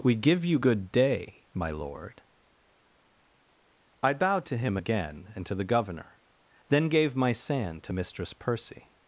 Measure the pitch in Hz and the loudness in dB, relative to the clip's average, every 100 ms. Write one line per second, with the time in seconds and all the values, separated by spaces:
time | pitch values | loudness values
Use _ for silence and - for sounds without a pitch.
0 | 127 113 127 180 170 151 127 110 92 120 | 4 4 4 2 2 4 4 2 2 2
1 | 135 107 - - _ 92 82 78 71 71 | 2 0 -6 -18 _ -4 -4 -4 -8 -10
2 | 82 - _ _ _ _ _ _ _ _ | -14 -18 _ _ _ _ _ _ _ _
3 | _ _ _ _ _ _ _ _ _ _ | _ _ _ _ _ _ _ _ _ _
4 | 135 143 185 196 - 120 120 95 90 110 | 0 2 0 0 -2 -2 0 -2 0 -2
5 | 78 76 92 - 90 95 95 117 101 82 | -2 -10 -12 -12 -6 -4 2 2 2 -8
6 | - _ _ _ _ _ _ 143 160 156 | -14 _ _ _ _ _ _ 2 4 4
7 | 156 131 127 117 - 139 95 80 - 92 | 2 2 0 0 -2 -2 -2 -6 -4 -4
8 | 90 - 87 - - 117 - - _ _ | -4 -6 -8 -4 -4 -4 -6 -16 _ _